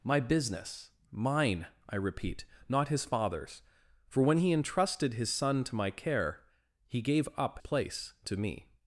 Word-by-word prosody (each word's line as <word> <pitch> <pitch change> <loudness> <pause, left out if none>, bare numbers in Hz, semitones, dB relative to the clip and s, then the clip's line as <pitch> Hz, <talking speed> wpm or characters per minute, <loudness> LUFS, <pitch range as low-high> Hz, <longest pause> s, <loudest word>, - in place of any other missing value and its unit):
My 140 +5 +4
business, 135 -7 -1 0.2
mine 115 - +1 0.2
I - - -7
repeat, 100 -2 -4 0.2
not 140 +3 +3
his 145 -1 0
father's; 105 -4 -2 0.5
for 135 - +3
when 155 +4 +6
he 180 +1 +4
entrusted 165 -1 +2
his 115 -1 -1
son 135 +3 +2
to 125 -2 -6
my 100 -3 0
care, - - -1 0.4
he 120 - -2
gave 145 +4 +2
up - - -1
place - - -3
to - - -2
me. 100 -1 -5
135 Hz, 155 wpm, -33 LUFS, 110-150 Hz, 0.5 s, when